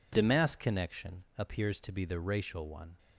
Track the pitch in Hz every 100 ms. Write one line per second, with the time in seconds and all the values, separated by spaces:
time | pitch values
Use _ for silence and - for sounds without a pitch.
0 | _ 113 107 143 160 - 123 95 87 -
1 | 90 90 - - 104 - 104 98 - 95
2 | 90 87 87 104 - 87 78 78 82 87
3 | _